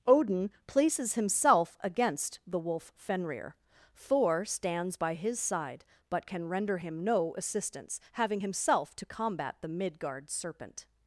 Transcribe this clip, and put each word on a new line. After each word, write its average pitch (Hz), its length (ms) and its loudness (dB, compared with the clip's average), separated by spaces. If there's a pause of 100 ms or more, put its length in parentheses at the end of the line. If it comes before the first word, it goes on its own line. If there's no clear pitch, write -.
Odin 208 420 6 (160)
places 285 480 2
himself 208 680 4
against 190 680 -2
the 180 100 -4
wolf 165 380 -4
Fenrir; 165 600 -6 (380)
Thor 196 520 2
stands 175 520 -4
by 165 160 -2
his 214 260 -4
side, 151 460 -4 (240)
but 175 160 -2
can 170 240 -6
render 190 300 0
him 165 260 -6
no 190 320 2
assistance, - 640 -6 (140)
having 214 260 -2
himself 196 600 0
to - 100 -10
combat 180 540 -4
the 165 60 -8
Midgard 160 600 -4
serpent. - 560 -10 (200)